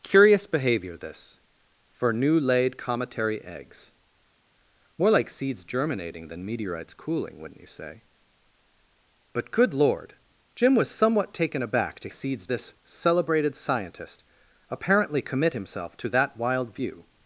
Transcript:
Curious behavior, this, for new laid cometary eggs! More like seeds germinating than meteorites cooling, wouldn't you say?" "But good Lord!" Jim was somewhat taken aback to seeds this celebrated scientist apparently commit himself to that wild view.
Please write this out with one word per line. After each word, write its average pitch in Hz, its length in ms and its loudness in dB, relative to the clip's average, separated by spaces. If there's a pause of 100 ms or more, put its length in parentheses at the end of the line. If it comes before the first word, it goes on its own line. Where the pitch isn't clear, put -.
Curious 202 440 6
behavior, 113 500 0
this, - 420 -14 (540)
for 123 180 0
new 139 280 4
laid 127 380 2
cometary 117 680 -4
eggs! 76 460 -14 (1080)
More 190 120 4
like 151 200 4
seeds 135 340 -6
germinating 90 640 -4
than 85 160 -10
meteorites 98 480 -6
cooling, 135 480 -6
wouldn't 78 220 -14
you - 40 -20
say?" 82 360 -14 (1300)
"But - 200 -4
good 220 220 4
Lord!" 120 420 2 (380)
Jim 262 220 4
was 190 140 4
somewhat 220 420 2
taken 151 300 -2
aback 110 380 0
to 104 120 -12
seeds 135 340 -6
this - 260 -6 (100)
celebrated 160 720 2
scientist 98 680 -6 (480)
apparently 160 500 0
commit 147 320 0
himself 95 440 -8
to 117 120 -6
that 131 260 0
wild 120 380 -2
view. 85 320 -6 (200)